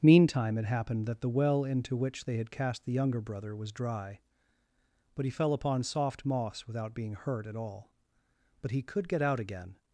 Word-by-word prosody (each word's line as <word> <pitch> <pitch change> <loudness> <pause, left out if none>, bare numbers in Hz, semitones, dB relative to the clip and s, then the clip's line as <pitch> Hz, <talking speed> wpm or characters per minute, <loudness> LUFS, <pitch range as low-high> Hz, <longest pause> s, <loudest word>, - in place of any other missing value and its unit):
Meantime 155 -9 +10
it 110 - -1
happened 115 -1 -1
that 115 0 -4
the 125 - 0
well 140 +2 +4
into 130 -1 -1
which 130 +1 -2
they 120 -3 -2
had 115 0 -4
cast 130 -5 -3
the 125 - -3
younger 130 -2 +2
brother 105 -1 -8
was 105 0 -7
dry 105 -4 -5 1.0
but 135 - 0
he 130 - 0
fell 150 +4 +2
upon 135 -3 +1
soft 140 +1 -1
moss 125 -6 -2
without 115 -1 -6
being 110 -2 -6
hurt 110 +1 -4
at 110 - -9
all, 110 -4 -9 0.7
but - - -4
he 135 +1 0
could 200 +10 -3
get 175 -4 0
out 140 -2 +3
again. 95 -3 -8
120 Hz, 200 wpm, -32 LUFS, 110-135 Hz, 1.0 s, Meantime